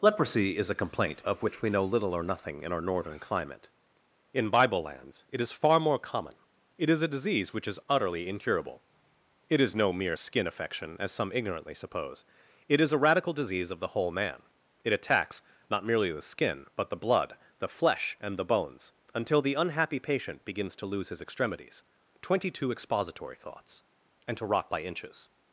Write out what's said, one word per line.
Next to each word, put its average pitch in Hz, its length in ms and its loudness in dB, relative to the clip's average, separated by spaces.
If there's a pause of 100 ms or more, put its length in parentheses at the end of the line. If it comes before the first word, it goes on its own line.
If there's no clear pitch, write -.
Leprosy 123 560 4
is 101 140 2
a - 100 -2
complaint 87 440 0
of 101 180 -2
which - 180 -2
we 113 80 0
know 98 160 4
little 98 300 0
or 85 80 -2
nothing 85 400 -6
in 85 100 -4
our 85 80 -2
northern 82 380 -2
climate. 73 500 -6 (640)
In 113 160 0
Bible 117 320 6
lands 67 480 -12
it 131 100 -6
is 120 120 -2
far 156 280 4
more 151 200 2
common. 85 340 -6 (420)
It 165 140 0
is 160 140 6
a 156 100 0
disease 135 400 -2
which 110 140 -4
is 101 200 -6
utterly 90 400 2
incurable. 90 540 -2 (680)
It 151 140 4
is 107 140 4
no 104 180 4
mere 90 240 0
skin 98 320 -2
affection, 80 540 -8
as 98 100 -2
some 98 220 -2
ignorantly 85 420 -4
suppose. 71 500 -8 (440)
It 143 120 6
is 151 120 4
a 151 60 2
radical 165 340 4
disease 95 400 -2
of 85 80 -8
the 95 80 -2
whole 90 240 0
man. 90 300 -2 (420)
It 110 80 2
attacks, - 500 2 (260)
not 101 160 -2
merely 107 280 2
the 73 100 -6
skin, 73 440 -2 (100)
but 98 140 -2
the 85 120 -6
blood, 101 320 2 (240)
the 95 80 -2
flesh, - 540 0
and 98 160 -6
the 92 80 -2
bones, 82 480 -2 (220)
until 135 280 2
the 139 120 0
unhappy 156 440 0
patient - 460 -4
begins 98 320 -4
to 104 100 -8
lose 98 220 -4
his 87 120 -8
extremities, 87 600 -6 (380)
twenty 185 340 -2
two 131 160 -2
EXPOSITORY 87 640 -4
THOUGHTS. - 480 -16 (460)
and 113 80 -4
to 113 100 -6
rot 98 240 2
by 85 100 0
inches. - 480 -8 (240)